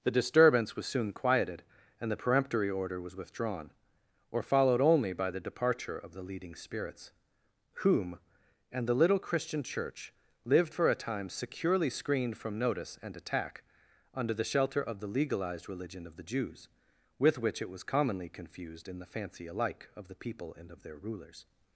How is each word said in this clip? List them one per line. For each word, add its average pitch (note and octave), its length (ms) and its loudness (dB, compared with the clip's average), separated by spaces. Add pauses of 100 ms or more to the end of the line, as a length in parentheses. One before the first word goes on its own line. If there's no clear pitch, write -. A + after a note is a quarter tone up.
The C3 80 2
disturbance B2 640 6
was G#2 120 -6
soon A2 260 0
quieted, G#2+ 500 2 (360)
and A2+ 120 -2
the G#2+ 60 0
peremptory B2 520 2
order F#2 300 -2
was F2+ 160 -8
withdrawn, F#2 560 -6 (600)
or A#2 100 0
followed C3 400 4
only C#3 320 6
by F#2+ 160 0
the F#2 100 -4
departure G2+ 580 -2
of F2 160 -10
the F#2 100 -8
leading F#2 320 -8
spirits; - 560 -8 (720)
whom G2 360 2 (520)
and B2 160 -2
the A#2+ 80 2
little F3+ 240 6
Christian D#3 420 -4
church - 520 -8 (300)
lived D3 300 4
for E3 160 4
a A#2 60 4
time G2+ 340 -4
securely F3 600 -2
screened B2+ 480 -2
from G#2 200 -6
notice A2 440 -2
and G#2+ 140 -10
attack - 480 -4 (500)
under A#2 200 -2
the G#2+ 100 -2
shelter C3+ 380 0
of G#2 180 -6
the G2+ 80 -8
legalized G2+ 600 -2
religion F2+ 380 -8
of D#2+ 80 -14
the F2 80 -12
Jews, G#2 440 -4 (520)
with D3+ 180 6
which A2+ 240 0
it G#2+ 80 -4
was F2+ 140 -10
commonly G#2+ 460 0
confused E2 580 -12
in F2+ 120 -8
the F2+ 60 -10
fancy F#2+ 400 -10
alike F#2 500 -4
of F#2+ 120 -12
the F#2 80 -14
people G2 400 -10
and E2+ 160 -16
of E2+ 100 -16
their D2+ 160 -10
rulers. F2 480 -10 (300)